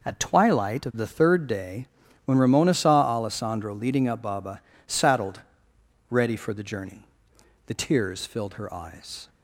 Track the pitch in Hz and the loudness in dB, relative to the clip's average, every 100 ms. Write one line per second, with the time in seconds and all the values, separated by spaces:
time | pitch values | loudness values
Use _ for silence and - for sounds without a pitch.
0 | - - - 170 226 139 98 113 135 117 | -10 -8 2 4 4 2 -2 -6 -6 -6
1 | 107 - 160 180 139 101 92 98 127 _ | -8 2 2 2 0 -6 -6 -12 -14 _
2 | _ _ - 131 127 139 180 175 160 147 | _ _ 0 4 6 6 4 4 4 4
3 | 139 117 110 - 113 110 104 104 123 139 | 4 0 -4 -6 -4 -4 -6 -4 -2 0
4 | 127 113 110 98 95 101 _ _ - - | 0 -2 -6 -6 -8 -14 _ _ -8 2
5 | 151 123 98 - _ _ _ _ _ _ | 4 4 -2 -10 _ _ _ _ _ _
6 | _ 120 120 110 - 104 101 101 95 - | _ 2 2 -2 -6 -8 -8 -8 -10 -14
7 | _ _ _ _ _ _ - - - 143 | _ _ _ _ _ _ -10 -8 0 0
8 | 98 90 - 117 101 - 104 90 82 82 | 0 -6 -8 -8 -8 -10 -10 -10 -12 -16
9 | - - - _ | -16 -18 -18 _